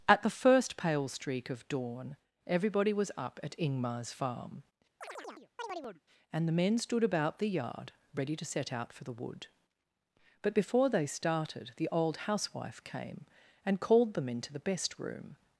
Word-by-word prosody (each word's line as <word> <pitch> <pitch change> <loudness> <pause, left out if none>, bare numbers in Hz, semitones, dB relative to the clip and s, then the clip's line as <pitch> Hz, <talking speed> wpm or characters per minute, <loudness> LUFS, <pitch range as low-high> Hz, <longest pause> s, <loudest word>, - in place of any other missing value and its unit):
At 205 0 +9
the 225 - +4
first 255 +3 +6
pale 150 -5 +1
streak 130 0 -5
of 125 -3 -8
dawn 130 0 -5 0.3
everybody 200 +3 +3
was 205 -1 0
up 125 - -7
at 150 - -7
Ingmar's 125 -7 -2
farm, 130 -3 -6 1.7
and 160 +1 +1
the 160 - +1
men 190 +7 +4
stood 235 0 0
about 170 -8 +2
the 210 0 +1
yard 170 -6 -4 0.2
ready 145 +2 -2
to 170 - -8
set 140 -3 -3
out 120 -1 -5
for - - -15
the 125 - -8
wood. - - -10 1.0
But 210 0 +1
before 245 +6 +5
they 205 - +2
started 155 -6 -2
the 160 - -1
old 160 -2 +2
housewife 125 - -3
came - - -10 0.4
and 195 -1 +1
called 225 -1 +6
them 130 - -2
into 120 +3 -6
the 145 - -7
best 185 +3 -1
room. - - -9
160 Hz, 160 wpm, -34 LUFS, 130-205 Hz, 1.7 s, At